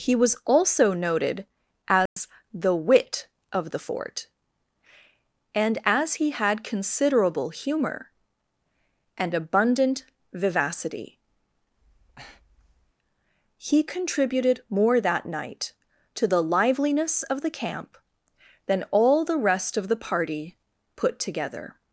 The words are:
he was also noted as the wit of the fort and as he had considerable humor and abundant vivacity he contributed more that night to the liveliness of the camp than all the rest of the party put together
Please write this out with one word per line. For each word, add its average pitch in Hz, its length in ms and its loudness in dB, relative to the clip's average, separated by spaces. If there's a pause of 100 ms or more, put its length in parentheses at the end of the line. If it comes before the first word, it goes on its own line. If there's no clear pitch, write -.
he 254 140 2
was 233 200 4 (100)
also 254 480 4
noted 170 520 -2 (420)
as 190 400 2 (240)
the 180 220 0
wit 175 540 2 (260)
of 165 160 -4
the - 80 -8
fort - 520 -8 (1200)
and 214 320 0
as 262 300 2
he 302 160 0
had 214 320 -2
considerable 196 880 0
humor - 580 -4 (1040)
and 175 200 -4
abundant 240 720 2 (280)
vivacity 165 840 -2 (2500)
he - 240 0
contributed 254 880 0
more 226 320 2
that 175 240 -2
night 147 480 -10 (420)
to 208 120 0
the 175 160 2
liveliness 269 800 0
of 269 160 -4
the 320 140 -4
camp - 440 -8 (680)
than 190 260 0
all 262 320 4
the 320 140 -2
rest 196 400 0
of 196 100 -4
the 226 80 0
party 170 640 -4 (400)
put - 220 -2
together 147 580 -8 (140)